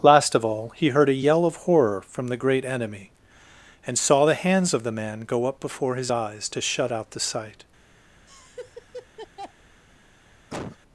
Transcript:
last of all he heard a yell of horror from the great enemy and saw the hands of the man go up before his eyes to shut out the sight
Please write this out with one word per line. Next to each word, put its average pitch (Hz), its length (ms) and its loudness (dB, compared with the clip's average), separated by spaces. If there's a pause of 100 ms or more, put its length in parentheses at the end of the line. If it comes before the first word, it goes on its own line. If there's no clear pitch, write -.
last 147 300 8
of 117 100 2
all 110 320 -4
he 160 140 0
heard 139 200 4
a 135 140 0
yell 160 240 4
of 165 120 -2
horror 120 500 2
from 127 220 -8
the 123 80 -4
great 131 280 0
enemy 107 460 -8 (720)
and 123 140 -4
saw 143 260 4
the 151 100 4
hands 185 380 2
of 117 120 -2
the 117 80 -4
man 110 300 -8
go 120 220 -2
up 135 140 -4
before 127 380 -6
his 123 160 -4
eyes 107 400 -4
to 127 100 -6
shut 123 320 -4
out 110 200 -8
the 113 80 -12
sight - 460 -8 (3250)